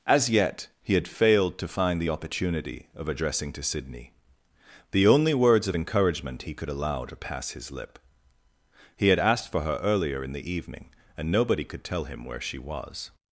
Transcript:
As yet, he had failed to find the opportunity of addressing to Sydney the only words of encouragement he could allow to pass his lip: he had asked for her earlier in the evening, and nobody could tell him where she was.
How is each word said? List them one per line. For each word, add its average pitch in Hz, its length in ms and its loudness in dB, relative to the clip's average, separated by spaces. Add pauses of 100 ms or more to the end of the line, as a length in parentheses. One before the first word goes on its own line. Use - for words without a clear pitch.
As 127 220 4
yet, 104 380 2 (140)
he 101 140 2
had 87 120 2
failed 104 520 4
to 90 80 -6
find 90 340 0
the 82 80 0
opportunity 78 840 -4
of 76 140 -6
addressing 73 440 -2
to 73 100 -10
Sydney 65 500 -8 (800)
the 98 140 6
only 147 280 6
words 120 340 4
of 82 80 -2
encouragement 82 680 0
he 78 100 -8
could 73 160 -8
allow 71 340 -4
to 69 120 -14
pass - 340 -8
his - 200 -14
lip: 64 280 -12 (1000)
he 101 120 4
had 92 100 8
asked 110 340 0
for 82 100 0
her 76 200 -2
earlier 82 420 0
in 67 80 -6
the 71 180 -8
evening, - 360 -8 (300)
and 78 140 -4
nobody 104 340 2
could - 200 -10
tell 87 200 -4
him 62 200 -10
where 60 160 -10
she - 180 -8
was. 69 520 -10 (220)